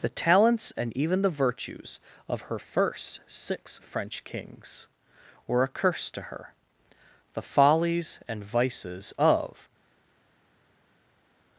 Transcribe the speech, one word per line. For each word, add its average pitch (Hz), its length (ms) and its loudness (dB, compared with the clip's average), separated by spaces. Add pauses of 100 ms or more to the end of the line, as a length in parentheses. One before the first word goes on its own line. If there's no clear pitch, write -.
The 123 80 0
talents 220 640 4
and 120 180 -2
even 165 260 0
the 196 100 2
virtues - 720 -4 (280)
of 120 160 -4
her 113 140 -6
first - 680 -2
six - 560 -6
French - 400 -6
Kings - 640 -10 (640)
were 123 160 2
a 131 40 -2
curse - 440 0
to 98 100 -8
her. - 240 -10 (880)
The 110 80 -4
follies 165 840 4
and 107 160 -4
vices 104 720 0
of - 500 2 (1900)